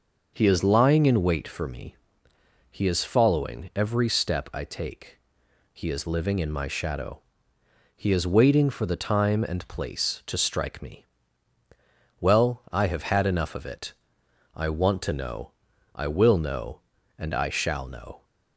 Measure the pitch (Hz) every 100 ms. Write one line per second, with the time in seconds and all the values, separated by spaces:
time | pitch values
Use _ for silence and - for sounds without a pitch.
0 | _ _ _ - 104 90 98 107 131 156
1 | 143 117 90 82 - - 73 62 - _
2 | _ _ _ _ _ _ _ - 95 87
3 | - 127 113 82 - 58 87 - 104 117
4 | 120 - - 76 - 73 76 - - -
5 | - _ _ _ _ _ _ - 85 69
6 | 82 82 87 101 78 73 69 - 80 71
7 | 64 - _ _ _ _ _ _ _ _
8 | 104 92 87 98 135 143 143 - 98 -
9 | - 104 104 107 110 90 - - 67 -
10 | - - - 92 - - 71 - 69 -
11 | _ _ _ _ _ _ _ _ _ _
12 | _ _ 90 107 123 117 - 92 101 87
13 | - 101 98 90 78 76 69 - - _
14 | _ _ _ _ _ - 80 80 92 92
15 | - 73 65 57 - _ _ _ _ -
16 | 73 80 117 95 73 67 57 - _ _
17 | _ - 80 65 71 - - 76 67 60
18 | - - _ _ _